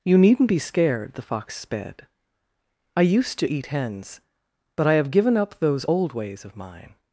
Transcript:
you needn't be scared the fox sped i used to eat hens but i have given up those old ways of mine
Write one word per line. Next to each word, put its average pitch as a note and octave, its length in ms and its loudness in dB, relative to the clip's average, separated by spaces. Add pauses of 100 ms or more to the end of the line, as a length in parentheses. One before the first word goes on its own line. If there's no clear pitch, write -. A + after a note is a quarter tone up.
you F#3 140 4
needn't A3 320 6
be F3+ 100 0
scared C3+ 540 -2
the - 80 -12
fox - 360 -8
sped - 500 -12 (880)
i F3 60 2
used F#3+ 380 2
to - 120 -2
eat C#3+ 180 -6
hens A2+ 540 -8 (540)
but D3+ 120 0
i D#3 60 4
have D3 180 0
given A3 260 2
up G3+ 220 -4
those C#3+ 260 0
old E3 280 -2
ways G#2 300 -10
of G2 120 -20
mine F2+ 380 -16 (200)